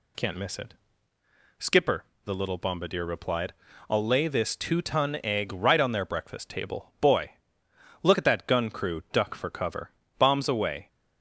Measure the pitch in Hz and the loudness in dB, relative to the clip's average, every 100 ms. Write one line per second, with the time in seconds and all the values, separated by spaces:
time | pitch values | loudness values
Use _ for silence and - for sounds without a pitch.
0 | _ - 110 82 98 - - - _ _ | _ -4 -4 -4 -8 -8 -12 -16 _ _
1 | _ _ _ _ _ _ - 180 165 85 | _ _ _ _ _ _ 2 2 2 -4
2 | _ _ - 95 95 92 95 90 85 90 | _ _ -8 -4 -2 -2 -4 -4 -6 -6
3 | 85 82 - 85 90 _ _ - - 107 | -4 -6 -4 -4 -4 _ _ -20 -2 -2
4 | 110 127 160 135 107 - - 170 - 156 | 2 0 2 -2 -2 -4 -2 -2 0 -2
5 | 143 147 107 104 101 95 117 160 131 110 | -2 -4 -2 -2 -2 0 2 4 2 0
6 | 92 85 - - - - 101 - - _ | -2 -4 -6 -14 -10 -8 -6 -8 -12 _
7 | 147 107 76 _ _ _ _ _ - - | 4 4 0 _ _ _ _ _ -20 0
8 | 160 190 147 110 - 127 113 - 95 82 | 4 6 4 2 2 0 0 -4 -4 -4
9 | - 120 101 - 87 - 87 80 - _ | 0 0 0 -4 -8 -4 -4 -4 -12 _
10 | _ _ 131 139 135 120 90 73 - _ | _ _ 4 4 0 0 -2 -4 -12 _
11 | _ _ | _ _